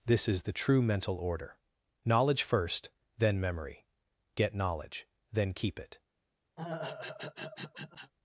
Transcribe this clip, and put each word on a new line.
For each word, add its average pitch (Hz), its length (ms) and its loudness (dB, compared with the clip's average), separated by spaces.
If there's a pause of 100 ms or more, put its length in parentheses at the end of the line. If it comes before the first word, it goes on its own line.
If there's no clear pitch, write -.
This 117 240 4
is 95 160 2
the - 100 -6
true 135 280 4
mental 101 360 0
order. 87 400 -6 (480)
Knowledge 127 360 4
first, - 480 0 (300)
then 107 200 4
memory. 87 460 -4 (480)
Get 107 220 2
knowledge, 87 500 -2 (260)
then 101 220 0
keep - 260 -4
it. - 200 -16 (2250)